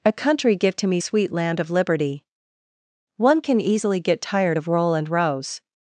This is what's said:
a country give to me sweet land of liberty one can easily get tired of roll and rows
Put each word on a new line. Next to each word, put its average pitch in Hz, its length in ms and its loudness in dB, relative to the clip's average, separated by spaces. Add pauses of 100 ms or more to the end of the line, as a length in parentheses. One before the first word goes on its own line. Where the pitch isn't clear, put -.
a 220 80 4
country 262 440 0
give 185 220 0
to 202 100 -2
me 180 120 2
sweet 196 380 0
land 170 260 -2
of 160 120 -4
liberty 156 520 0 (920)
one 285 240 4
can 254 180 2
easily 202 400 0
get 170 220 0
tired 180 380 0
of 156 100 -2
roll 170 300 0
and 156 120 -2
rows 156 540 -2 (200)